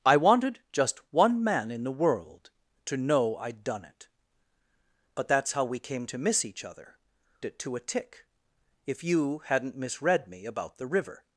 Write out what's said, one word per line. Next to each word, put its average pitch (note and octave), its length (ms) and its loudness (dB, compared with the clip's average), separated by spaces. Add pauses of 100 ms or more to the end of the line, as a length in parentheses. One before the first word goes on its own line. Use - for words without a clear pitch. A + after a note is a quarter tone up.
I C#3 140 8
wanted A#3+ 420 4 (120)
just - 280 0 (120)
one A3+ 320 4
man D#3 260 0
in A#2 140 -6
the C3 80 -2
world B2+ 580 0 (360)
to C#3+ 120 -4
know B2+ 400 2
I'd A2 260 -10
done G#2 220 -4
it. - 220 -20 (1040)
But C3 140 -6
that's C#3 240 2
how C#3 120 0
we B2 140 -4
came B2 300 -8
to B2 100 -10
miss F3 260 0
each G#2 220 -12
other, E2+ 320 -16 (460)
it A2 160 -10
to B2+ 160 -8
a A#2+ 40 -6
tick, - 460 -8 (600)
if C3+ 180 -6
you D3+ 420 0
hadn't C3+ 300 0
misread C3+ 520 -2
me F#2 180 -16
about G#2 320 -8
the C3 80 -8
river." D#3+ 380 -4 (120)